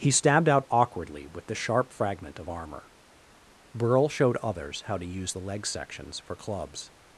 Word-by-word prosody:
He 145 - +4
stabbed 150 +4 +7
out 140 -2 +5
awkwardly 85 -12 +1
with 85 +3 -14
the 110 - -6
sharp 120 +3 0
fragment 100 -3 -4
of - - -12
armor. 80 -4 -11 0.9
Burl 125 +5 +4
showed 135 -5 +3
others 85 -10 -6
how 100 - -2
to 85 - -9
use 90 +1 -5
the 95 - -9
leg 100 +2 -7
sections - - -6
for - - -11
clubs. - - -9
105 Hz, 175 wpm, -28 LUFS, 85-125 Hz, 0.9 s, stabbed